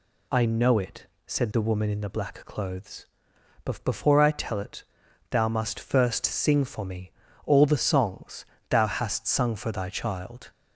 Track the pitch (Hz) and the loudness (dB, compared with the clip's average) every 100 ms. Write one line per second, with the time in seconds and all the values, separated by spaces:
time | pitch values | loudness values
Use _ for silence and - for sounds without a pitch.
0 | _ _ _ 127 117 113 123 113 92 - | _ _ _ 2 2 4 4 4 0 -10
1 | - _ - - 117 113 107 107 107 104 | -20 _ -10 -2 0 0 0 0 0 -2
2 | 101 110 98 - - - 98 92 - - | -4 -4 -6 -10 -10 -6 -4 -6 -10 -18
3 | - _ _ _ _ - - - - 117 | -20 _ _ _ _ -10 -8 -4 -4 0
4 | 147 143 151 151 - 107 104 - _ _ | 4 6 4 2 -6 -6 -6 -12 _ _
5 | _ _ _ 120 113 113 110 - - 135 | _ _ _ 0 0 0 -2 -8 0 2
6 | 123 - - - - 147 131 - 95 90 | 2 0 -4 -2 2 2 0 -4 -8 -8
7 | 92 _ _ _ - 139 143 147 - 147 | -12 _ _ _ 2 6 6 4 2 2
8 | 104 95 - - - _ _ 120 107 - | 2 -4 -16 -18 -20 _ _ 0 2 -2
9 | 113 - - - 123 107 113 101 92 - | -4 -4 -4 0 0 -2 -4 -4 -6 -4
10 | 113 92 92 120 - _ _ | -4 -4 -8 -14 -18 _ _